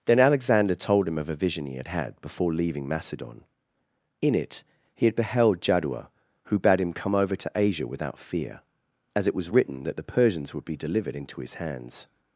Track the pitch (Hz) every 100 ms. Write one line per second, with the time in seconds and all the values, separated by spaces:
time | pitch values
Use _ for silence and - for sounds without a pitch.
0 | - 120 131 143 127 110 104 87 - 101
1 | 87 80 76 78 92 82 71 65 82 87
2 | 62 - 71 - 87 82 85 73 69 78
3 | - 62 60 57 _ _ _ _ _ _
4 | _ _ 151 101 69 - _ _ _ _
5 | 117 110 110 123 113 87 - 90 76 60
6 | - _ _ _ - 104 104 92 87 82
7 | 98 101 98 95 - - 104 80 60 69
8 | 73 - - 87 62 - _ _ _ _
9 | _ 104 98 - 85 113 - 67 71 -
10 | - - 120 82 71 76 - 76 78 101
11 | 78 69 71 - 65 - 82 65 60 -
12 | - _ _